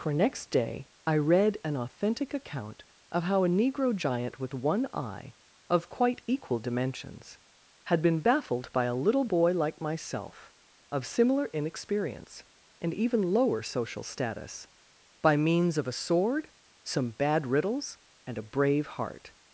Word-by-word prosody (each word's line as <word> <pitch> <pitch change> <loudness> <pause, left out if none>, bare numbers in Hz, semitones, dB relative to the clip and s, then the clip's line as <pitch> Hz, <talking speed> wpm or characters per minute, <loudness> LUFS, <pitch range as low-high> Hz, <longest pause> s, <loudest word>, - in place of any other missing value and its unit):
For 155 -3 -1
next 205 - +1
day - - -1 0.2
I 160 -1 +3
read 180 +8 +4
an 150 -2 -2
authentic 210 - -2
account 140 - -8 0.3
of 175 - +1
how 190 +2 +2
a 180 - +4
negro 250 +6 +2
giant 125 -9 -2
with 130 -1 -6
one 205 - +2
eye, - - -8 0.3
of 175 0 +2
quite 245 0 +1
equal 240 - -1
dimensions, 125 +3 -5 0.5
had 170 -2 +2
been 165 -1 +4
baffled 160 - +1
by 125 -1 +2
a 125 +1 -1
little 270 +6 +4
boy 175 -6 +4
like 160 -3 -1
myself 155 +1 -7 0.4
(of 140 -3 -3
similar 265 +4 +3
inexperience 165 +7 -4 0.4
and 165 -1 -2
even 230 0 +2
lower 195 - +3
social 115 +1 -4
status) - - -6 0.5
by 155 -2 +6
means 165 +2 +3
of 150 - 0
a 125 - -3
sword, 205 - +1 0.3
some 135 -7 -1
bad 145 +6 +1
riddles, 190 - 0 0.3
and 125 -3 -8
a 110 0 -8
brave 140 +4 +2
heart. - - -7
165 Hz, 150 wpm, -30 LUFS, 140-210 Hz, 0.5 s, by